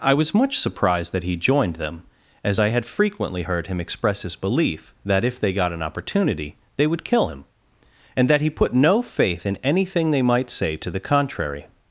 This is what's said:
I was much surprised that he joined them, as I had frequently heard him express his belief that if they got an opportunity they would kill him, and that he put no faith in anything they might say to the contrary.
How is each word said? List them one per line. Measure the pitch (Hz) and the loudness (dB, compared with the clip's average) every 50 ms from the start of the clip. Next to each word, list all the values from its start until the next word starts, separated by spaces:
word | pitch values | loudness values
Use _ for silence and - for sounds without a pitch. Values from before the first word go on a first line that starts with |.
I | - 139 139 | 4 4 4
was | 143 156 - - | 4 2 2 2
much | 208 269 269 - | 2 2 2 0
surprised | - - 107 - - - 92 90 87 85 - - | -2 -2 -4 0 2 2 2 2 2 -2 -2 -4
that | 92 82 | -4 -2
he | 90 87 | -2 -4
joined | 85 - - 135 143 120 90 80 | 0 2 2 2 2 2 0 -2
them, | 80 78 76 82 80 - - _ _ _ _ _ _ - | -4 -6 -8 -8 -12 -18 -20 _ _ _ _ _ _ -2
as | 104 98 | 0 2
I | 104 107 107 | 2 2 2
had | 117 123 120 | 2 0 -2
frequently | - - - 208 208 - - 107 - 90 90 | -2 -2 0 0 0 0 -4 -4 -4 -2 -4
heard | 85 95 90 85 82 | -4 -2 -2 -4 -2
him | - 92 87 | -4 -4 -4
express | 85 - - - - 107 98 - | -4 -6 -6 -2 -2 -2 -2 -2
his | - 87 - | -6 -8 -8
belief | _ - 98 117 151 170 104 78 - - - _ _ _ | _ -4 -2 0 0 0 0 -2 -6 -12 -20 _ _ _
that | 101 98 95 104 | 0 0 2 2
if | 123 - - | 0 -2 0
they | - 98 | -2 0
got | 92 98 90 87 | 2 0 0 0
an | 85 82 | 0 -4
opportunity | 80 78 - 92 - - - 196 196 143 90 76 76 73 - _ _ _ _ | -6 -6 -6 -6 -8 -2 0 0 2 2 0 -2 -6 -10 -10 _ _ _ _
they | - 151 | -2 0
would | 151 165 160 | 0 0 -4
kill | - - 233 240 - 85 | -2 0 0 0 0 0
him, | 73 69 69 _ _ _ _ _ _ _ _ _ _ _ _ _ _ | -4 -10 -16 _ _ _ _ _ _ _ _ _ _ _ _ _ _
and | 127 127 127 | 0 4 4
that | 151 143 | 4 2
he | 151 156 | 2 -2
put | 151 - 214 - 117 | 2 0 0 2 4
no | 127 139 160 196 233 | 4 4 4 4 2
faith | 240 - - - 123 95 87 87 - | 0 -4 0 0 0 0 0 -2 -4
in | 98 98 - | -4 -4 -2
anything | - 135 160 190 190 185 - 175 165 156 | -2 0 0 0 0 0 -2 -2 0 2
they | 151 135 | 2 2
might | 127 123 120 123 131 - | 2 2 2 2 0 -4
say | - - 98 80 78 | -4 -4 -2 -4 -4
to | 78 - 90 | -4 -6 -6
the | 85 95 | -6 -6
contrary. | - - 147 143 143 139 - - 80 73 71 73 - - _ _ _ _ | -2 0 0 0 0 -2 -4 -6 -4 -4 -4 -8 -12 -16 _ _ _ _